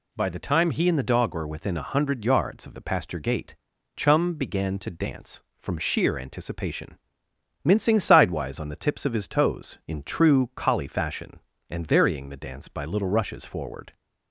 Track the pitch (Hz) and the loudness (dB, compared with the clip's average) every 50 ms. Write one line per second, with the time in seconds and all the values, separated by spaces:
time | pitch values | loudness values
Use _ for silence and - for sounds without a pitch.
0 | _ _ _ 113 104 95 82 87 - - 143 160 175 175 120 123 175 180 170 147 | _ _ _ -2 -2 -2 -2 -6 -2 0 2 2 2 2 0 2 2 2 2 2
1 | 117 98 120 123 120 95 - 82 80 76 78 78 - 104 87 80 67 - - 139 | 2 2 4 2 2 2 0 -4 -4 -4 -6 -4 -2 -2 -2 -2 -4 0 0 0
2 | 151 135 139 123 101 113 131 110 - 113 - - - 135 110 - - - 98 90 | 2 2 -2 -2 2 2 4 4 2 0 -8 -12 -14 -14 -14 -12 -4 -2 -2 -2
3 | - - - 82 73 117 123 90 - - - _ _ _ _ _ _ _ _ - | -2 -4 -8 -4 -2 -2 -2 -2 -4 -10 -20 _ _ _ _ _ _ _ _ -2
4 | - 147 151 160 175 175 170 147 143 85 - 95 98 95 95 98 - 110 85 - | 2 4 4 4 4 0 -2 -2 -4 -2 0 0 0 0 -2 -2 -4 -8 -6 -6
5 | 98 - - - - - - - _ _ _ _ - - 90 80 - - - - | -6 -6 -6 -10 -14 -16 -16 -18 _ _ _ _ -4 -4 -4 -2 -2 -2 0 2
6 | 196 127 80 67 65 67 - - - - 107 - 98 85 76 - - - - _ | 2 0 0 -2 -6 -8 -10 -10 -8 -8 -6 -4 -4 -4 -4 -6 -10 -12 -16 _
7 | _ _ _ _ _ _ _ _ _ _ _ _ _ 139 196 220 - 233 220 214 | _ _ _ _ _ _ _ _ _ _ _ _ _ 2 4 4 4 4 2 2
8 | - - 180 160 123 90 87 76 69 67 69 - 78 76 73 - - 147 - - | 6 8 8 8 8 6 2 -2 -4 -4 -6 -6 -6 -6 -6 -2 -2 -2 -2 0
9 | - 143 117 110 101 - - - 147 110 64 50 - - - _ _ - 82 73 | -4 -2 -2 -2 -4 0 0 2 2 2 0 -2 -10 -12 -14 _ _ -6 -6 -6
10 | - - - - 165 160 143 131 127 123 _ - - 135 123 95 71 67 - - | -6 -8 2 4 6 6 6 6 2 0 _ -2 0 0 0 0 -2 -2 -2 -2
11 | 82 76 - - - 50 - - _ _ _ _ _ _ 85 85 82 80 131 180 | -2 -2 -4 -8 -12 -14 -16 -20 _ _ _ _ _ _ -4 -4 0 2 4 4
12 | 175 110 80 69 67 69 69 67 - 65 65 69 - - _ 80 71 76 95 104 | 4 2 0 -2 -6 -10 -10 -10 -10 -10 -10 -10 -12 -10 _ -6 -6 -2 -2 -2
13 | 101 92 98 110 90 - 78 64 - - - 82 71 60 52 50 - - _ _ | 0 2 2 0 0 -2 -8 -12 -12 -8 -8 -6 -6 -6 -10 -12 -14 -18 _ _
14 | _ _ _ _ _ _ | _ _ _ _ _ _